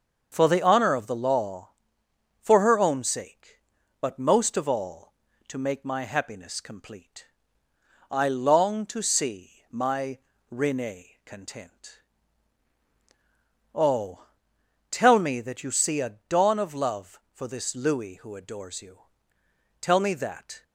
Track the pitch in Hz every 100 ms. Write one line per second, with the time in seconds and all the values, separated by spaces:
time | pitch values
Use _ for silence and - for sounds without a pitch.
0 | _ _ _ - 160 175 180 220 214 131
1 | 107 120 127 135 101 92 104 _ _ _
2 | _ _ _ _ - 214 214 220 185 135
3 | 120 123 92 _ - _ _ _ _ _
4 | 131 127 131 214 220 196 147 117 92 82
5 | - _ _ _ - 135 135 139 139 131
6 | 120 147 - 101 87 - - 104 - 104
7 | _ - - _ _ _ _ _ _ _
8 | _ 135 139 127 131 156 196 214 208 226
9 | 196 - 139 98 90 _ _ 117 127 135
10 | 135 127 _ _ _ 120 143 131 117 92
11 | - _ - 101 92 120 92 _ - -
12 | _ _ _ _ _ _ _ _ _ _
13 | _ _ _ _ _ _ _ - 151 123
14 | 98 85 _ _ _ _ _ _ _ -
15 | 233 226 160 123 117 123 139 - - 151
16 | 123 104 _ 170 202 214 190 143 135 104
17 | 92 - _ _ 127 127 - 127 139 139
18 | 104 90 117 98 90 104 92 - 95 95
19 | _ _ _ _ _ _ _ _ - 185
20 | 196 156 123 87 - - _